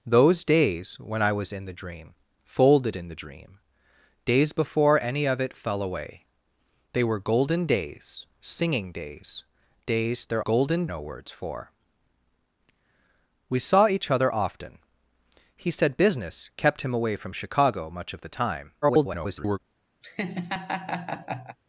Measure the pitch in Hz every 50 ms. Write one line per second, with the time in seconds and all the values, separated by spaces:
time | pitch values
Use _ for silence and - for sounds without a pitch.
0 | _ 117 117 117 135 160 185 165 - - 151 165 151 107 87 82 92 - - -
1 | 117 107 110 110 107 104 104 104 101 - 104 98 98 95 90 - - 90 82 78
2 | 82 - _ _ _ _ _ _ _ _ - - 131 135 147 143 123 117 - 92
3 | 87 85 80 - - 71 69 78 - - 95 _ _ _ _ _ _ _ _ _
4 | _ _ _ _ _ - 120 131 151 147 - - 151 - - 156 147 147 151 143
5 | - 120 135 147 147 135 131 123 131 127 - - - 113 104 101 101 95 90 80
6 | 76 - - - _ _ _ _ _ _ _ _ _ _ _ _ _ _ - 123
7 | 120 113 110 104 98 - 113 120 139 143 165 175 180 143 127 101 82 71 - -
8 | - - - - - _ _ _ - - - - 175 170 151 110 95 90 85 87
9 | 80 73 76 87 - - - - - _ _ _ _ _ _ _ _ - 113 113
10 | 113 113 120 113 - _ 113 113 - - 113 120 139 143 160 175 180 156 90 78
11 | 73 76 67 60 - - - - 92 82 71 58 - - _ _ _ _ _ _
12 | _ _ _ _ _ _ _ _ _ _ _ _ _ _ _ _ _ _ _ _
13 | _ _ _ _ _ _ _ _ _ _ 127 127 - - 190 190 214 220 190 196
14 | - - 139 123 131 127 - 110 98 92 - _ - - - - _ _ _ _
15 | _ _ _ _ _ _ _ _ _ _ _ _ - 175 165 - 170 143 131 -
16 | 175 214 175 120 95 80 98 - - - _ - - 151 - - - 131 123 117
17 | 117 113 104 - - 95 85 - - - - - 139 131 107 95 80 80 85 87
18 | 85 - - 90 - - - - 123 110 85 71 71 80 _ _ - - 120 156
19 | 143 95 90 87 80 101 92 - - 104 101 95 _ _ _ _ _ _ _ _
20 | - - - - 202 175 - 185 175 - 190 180 - - - 180 - - 175 170
21 | - - - - - - 117 123 - - - _ _